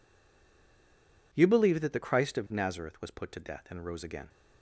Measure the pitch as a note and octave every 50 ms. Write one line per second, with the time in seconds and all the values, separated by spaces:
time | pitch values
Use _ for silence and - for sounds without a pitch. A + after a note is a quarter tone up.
0 | _ _ _ _ _ _ _ _ _ _ _ _ _ _ _ _ _ _ _ _
1 | _ _ _ _ _ _ _ C#3+ E3 F#3 A3+ A#3 G#3+ G3 E3 D#3 D#3 D3 - A#2+
2 | - - C3+ B2+ C#3 - - B2+ G#2 G2 A2 G#2 G2 F#2+ F2+ E2+ E2 D#2 - -
3 | - - _ - F2+ F2 - F2+ - - D2 C#2+ _ - F2+ F2 E2+ F2 E2+ E2
4 | F2 E2 E2+ D2+ C#2+ D#2 _ _ _ _ _ _